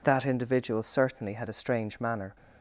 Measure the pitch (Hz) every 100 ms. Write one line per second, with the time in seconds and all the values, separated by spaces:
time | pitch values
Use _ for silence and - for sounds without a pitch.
0 | - 135 131 127 120 127 123 110 - -
1 | 131 - 104 107 110 104 - 120 107 -
2 | 117 113 95 - - -